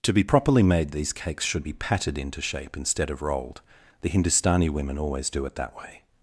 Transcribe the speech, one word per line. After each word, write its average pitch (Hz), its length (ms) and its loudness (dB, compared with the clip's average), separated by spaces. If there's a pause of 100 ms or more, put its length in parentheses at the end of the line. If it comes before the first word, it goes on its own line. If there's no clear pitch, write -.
To 110 100 2
be 98 100 6
properly 135 400 6
made 85 280 4
these 76 220 -4
cakes - 320 -6
should 80 180 -4
be 73 120 -8
patted - 440 -2
into 69 240 -8
shape - 360 -8
instead 73 320 -2
of 71 120 -6
rolled, 67 400 -4 (400)
the 87 80 -2
Hindustani 87 600 4
women 71 280 -4
always 71 320 -4
do 69 160 -4
it 67 100 -10
that 64 200 -8
way. - 280 -18 (200)